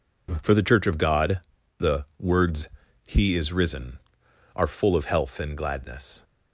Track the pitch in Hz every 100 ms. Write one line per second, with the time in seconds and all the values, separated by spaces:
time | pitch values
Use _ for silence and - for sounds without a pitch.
0 | _ _ - 80 - 104 92 113 101 78
1 | 80 76 78 95 _ _ _ _ 85 69
2 | - _ 92 90 87 76 71 - _ _
3 | - 117 98 90 80 87 85 71 64 60
4 | _ _ _ _ _ - 82 - 104 85
5 | - 82 69 - 76 73 76 71 64 62
6 | - - _ _ _